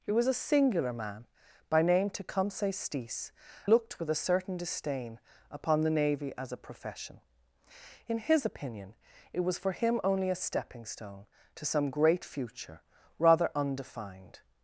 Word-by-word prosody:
He - - -3
was 235 +3 +3
a 260 - +4
singular 255 - +3
man, 110 -1 -7 0.4
by 160 0 +6
name 180 +4 +4
Tecumseh 195 +1 -2
Steece, 135 - -4 0.4
looked 230 +1 +4
with 165 -2 -5
a 155 - +2
certain 185 +3 0
disdain 135 -9 -4 0.3
upon 155 +1 +1
the 160 0 +3
navy 145 -2 +1
as 130 -1 -7
a - - -5
profession. - - -11 0.9
In 230 0 -1
his 310 +6 +3
opinion, 110 -6 -6 0.4
it 180 - -1
was 180 0 0
for 190 +1 -1
him 235 +3 +1
only 190 -1 +2
a - - +2
stepping 125 -9 -4
stone 100 -2 -10 0.3
to 150 - -11
some 145 -2 +1
great 160 +5 +4
future, 120 - -8 0.4
rather 165 +1 +7
undefined. 130 -10 -5
155 Hz, 150 wpm, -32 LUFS, 125-190 Hz, 0.9 s, rather